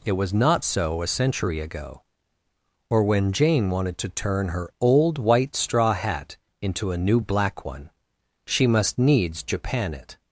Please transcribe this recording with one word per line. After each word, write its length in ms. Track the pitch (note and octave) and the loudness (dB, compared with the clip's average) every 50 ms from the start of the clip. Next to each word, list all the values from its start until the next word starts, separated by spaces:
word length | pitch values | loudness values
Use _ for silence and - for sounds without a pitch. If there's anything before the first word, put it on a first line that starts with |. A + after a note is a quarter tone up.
| - | -2
It 100 | G#2+ G2 | -2 -2
was 200 | F#2 G2 F2+ G2 | 0 -2 0 2
not 320 | G#2 A#2+ D3+ E3+ - - | 2 4 4 2 0 -2
so 380 | - - G2 F2 D#2+ D#2+ E2 | -4 -2 -2 -2 0 -2 -4
a 60 | E2+ | -4
century 520 | - - - B2+ C3+ B2 - - F#2+ D#2+ D#2 | -4 -2 -2 -2 -2 -2 -2 -4 -4 -4 -4
ago, 440 | D#2 D#2 - - D2 C2+ C#2 - _ _ _ _ _ _ _ _ _ _ _ _ _ _ _ _ _ _ | -6 -8 -10 -10 -10 -12 -14 -18 _ _ _ _ _ _ _ _ _ _ _ _ _ _ _ _ _ _
or 140 | A#2 A2 G#2 | 0 2 2
when 280 | G#2 G#2 G2+ G2 G2 | 4 2 2 2 0
Jane 380 | F#2 - C#3+ D#3+ E3 C3+ G#2 F#2 | 2 2 2 4 4 2 2 0
wanted 280 | F2+ F#2 F#2+ F#2 F2 | 0 -2 -2 -4 -4
to 120 | - - F#2+ | -6 -10 -8
turn 400 | - - - G2+ G2 G2 G2 F2+ | -8 -6 -4 -2 0 0 0 -2
her 220 | E2+ F2+ F2 - _ _ | -4 -6 -8 -8 _ _
old 380 | B2 B2 B2+ C#3+ D#3 E3+ D#3 | 2 4 6 6 4 2 -2
white 380 | D3 A2 G#2+ A#2 B2 C3 C3+ - | 0 2 4 4 4 2 -2 -4
straw 380 | - - - - A#2+ A2+ A2 G#2 | -6 -4 0 2 2 2 2 0
hat 440 | F#2 - G#2+ F2 C#2+ C#2+ - - _ _ _ _ _ | 0 -2 -4 -4 -4 -8 -14 -20 _ _ _ _ _
into 300 | - G2 F#2 - G#2 F#2+ | -4 -4 -4 -2 -4 -4
a 60 | F2+ | -2
new 220 | F2 F2+ G2 A2+ A#2+ | 0 2 2 2 2
black 460 | G#2 - G2 G2+ G2+ G2 - - - | 2 0 0 0 0 0 -4 -6 -12
one, 260 | D2 C2+ C#2+ D#2 - _ _ _ _ _ _ _ _ _ _ _ | -12 -12 -12 -14 -18 _ _ _ _ _ _ _ _ _ _ _
she 200 | - - - C3+ | -6 0 2 4
must 320 | A#2+ A2+ A2 G#2 - - - | 4 4 4 2 0 0 2
needs 440 | B2 C#3+ D3+ A#2+ F2+ E2+ E2 - | 4 4 4 4 2 -2 -4 -10
Japan 520 | - - - - - - - B2 G#2 F2 D2+ | -6 -6 -6 -4 -4 -4 -4 -2 -4 -4 -6
it. 240 | C#2+ - - - _ _ _ | -10 -12 -20 -20 _ _ _